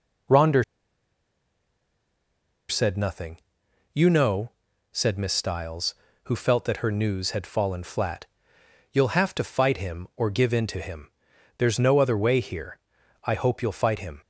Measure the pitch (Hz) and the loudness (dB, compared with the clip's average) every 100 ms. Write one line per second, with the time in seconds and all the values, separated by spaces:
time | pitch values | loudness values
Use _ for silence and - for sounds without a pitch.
0 | _ _ _ 135 156 135 113 _ _ _ | _ _ _ 6 6 4 0 _ _ _
1 | _ _ _ _ _ _ _ _ _ _ | _ _ _ _ _ _ _ _ _ _
2 | _ _ _ _ _ _ - - 110 98 | _ _ _ _ _ _ -10 -2 0 0
3 | 101 - 82 82 _ _ _ _ _ 139 | -4 -4 -12 -12 _ _ _ _ _ 2
4 | 175 160 123 98 113 _ _ _ _ - | 4 4 2 0 -6 _ _ _ _ -2
5 | 117 98 98 - - 85 82 85 - - | -2 0 -4 -2 -4 -4 -6 -8 -8 -10
6 | _ _ - 120 - 123 - 107 113 104 | _ _ -6 -2 2 0 0 -2 -2 0
7 | 107 95 92 - - - 98 90 90 - | -2 -2 -4 -6 -4 -2 -2 -4 -6 -4
8 | 92 85 - _ _ _ _ _ _ 135 | -4 -6 -16 _ _ _ _ _ _ 0
9 | 131 170 190 - - - 131 - 92 85 | 2 2 0 -2 -4 0 0 0 -4 -8
10 | 90 - 110 101 127 117 110 92 78 80 | -12 -4 -2 2 2 2 -2 -6 -8 -12
11 | 71 _ _ _ _ - 120 113 127 143 | -14 _ _ _ _ 0 0 4 4 4
12 | 131 107 110 131 - 87 71 - _ _ | 4 2 2 0 -2 -10 -10 -18 _ _
13 | _ _ - 110 127 120 117 - 113 104 | _ _ -4 0 0 0 -4 0 -2 -2
14 | 90 73 | -8 -12